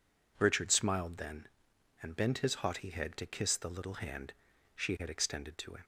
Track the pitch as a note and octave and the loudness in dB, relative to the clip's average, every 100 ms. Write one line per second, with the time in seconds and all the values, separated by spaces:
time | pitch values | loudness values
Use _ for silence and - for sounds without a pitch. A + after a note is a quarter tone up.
0 | _ _ _ - G2+ - - - G#2 F#2+ | _ _ _ 4 6 6 4 4 4 2
1 | E2+ E2+ D2+ D2+ - _ _ _ _ _ | -2 -6 -8 -8 -14 _ _ _ _ _
2 | D#2+ D#2+ A2+ C3 C3 - F#2 E2+ F#2+ E2 | -8 2 2 4 2 2 0 0 -6 -4
3 | D#2 - F2+ - G2+ - F2 F2 F#2 G2 | -4 -4 -8 -2 2 2 0 -4 -6 -4
4 | E2+ C#2 C2+ - _ _ _ - - F2+ | -6 -6 -10 -14 _ _ _ -4 -2 0
5 | E2 D#2+ - D#2 D2 D2+ - - | -2 0 0 0 -6 -10 -10 -10